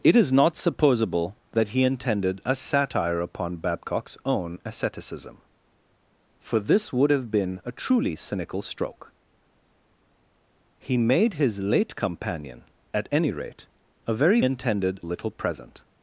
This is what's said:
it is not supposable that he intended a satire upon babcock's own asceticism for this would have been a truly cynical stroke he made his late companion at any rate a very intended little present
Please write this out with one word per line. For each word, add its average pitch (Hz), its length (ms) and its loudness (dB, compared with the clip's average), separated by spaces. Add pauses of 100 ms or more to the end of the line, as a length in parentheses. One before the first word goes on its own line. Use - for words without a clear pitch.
it 175 120 6
is 175 160 6
not 139 260 4
supposable 110 800 2 (140)
that 110 180 2
he 127 140 2
intended 104 600 0
a 135 120 0
satire 87 680 0
upon 87 400 -6
babcock's 87 640 -4
own 90 400 -2
asceticism 78 760 -8 (960)
for - 200 0
this 143 320 0
would 135 200 2
have 131 180 0
been 95 360 0
a 123 60 -6
truly 135 440 0
cynical 95 480 -6
stroke - 500 -8 (1700)
he 127 180 -2
made 151 380 2
his 123 240 0
late 104 360 0
companion 82 680 -4 (280)
at 104 200 -2
any 151 200 2
rate 71 360 -8 (400)
a 117 60 0
very 170 300 4
intended 101 600 0
little 107 280 -6
present 69 520 -8 (200)